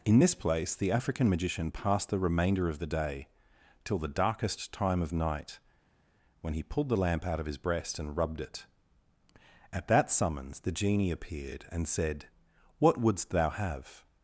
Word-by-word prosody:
In 110 +2 +8
this 180 +5 +8
place 80 - -1
the 100 0 0
African 125 +1 +2
magician 90 -3 0
passed 100 -1 0
the 100 - 0
remainder 90 0 +2
of 75 - -6
the 85 - -4
day, 75 -3 -3 0.6
till - - -1
the 80 - -4
darkest 70 - -1
time 90 -2 +1
of 85 0 -4
night, 80 -3 -3 0.8
when 80 -2 -5
he 80 - -4
pulled 145 -1 -2
the 115 - +2
lamp 90 -2 +1
out 80 -2 -2
of - - -7
his 75 -2 -5
breast 85 +4 -2
and 75 -1 -7
rubbed 80 -2 -1
it. - - -9 1.1
At - - -6
that - - +6
summons 70 -3 0
the - - -2
genie 100 +1 +2
appeared, 70 -4 -9
and 85 -1 -3
said, 75 -2 -2 0.5
"What - - +6
wouldst 110 -7 +1
thou 80 -4 +3
have? 80 -7 -7
85 Hz, 175 wpm, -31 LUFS, 80-100 Hz, 1.1 s, In